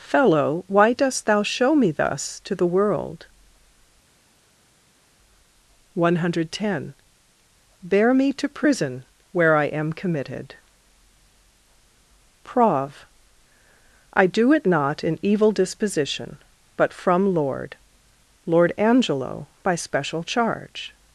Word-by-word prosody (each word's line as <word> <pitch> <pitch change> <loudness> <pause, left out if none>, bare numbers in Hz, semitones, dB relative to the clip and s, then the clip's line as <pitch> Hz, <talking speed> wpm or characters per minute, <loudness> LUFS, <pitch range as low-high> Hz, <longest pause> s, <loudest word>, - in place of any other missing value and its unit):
Fellow, 145 +3 +2
why 205 +4 +5
dost 265 -1 -1
thou 210 -1 +3
show 250 +8 +1
me 230 - +4
thus 140 -2 -4
to 200 - -7
the 180 - 0
world? 195 +4 -1 2.7
One 170 -1 +2
hundred 170 -1 -2
ten 195 -8 -5 0.9
Bear 205 +8 +3
me 270 +1 +2
to 285 - -5
prison, 160 - -2 0.3
where 165 -3 +4
I 150 -1 +3
am 155 +2 -4
committed. 160 -6 -7 1.9
Prov. 145 - 0 1.1
I 195 - +6
do 220 +9 +3
it 315 -1 +3
not 155 -3 +1
in 160 -1 -2
evil 215 +2 +3
disposition, 190 -5 -3 0.4
But - - +1
from 185 +1 +1
Lord 145 -5 -4 0.7
Lord 170 +1 +4
Angelo 180 - +1
by 190 -3 0
special 160 0 -4
charge. 225 +7 -4
180 Hz, 105 wpm, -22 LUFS, 160-215 Hz, 2.7 s, I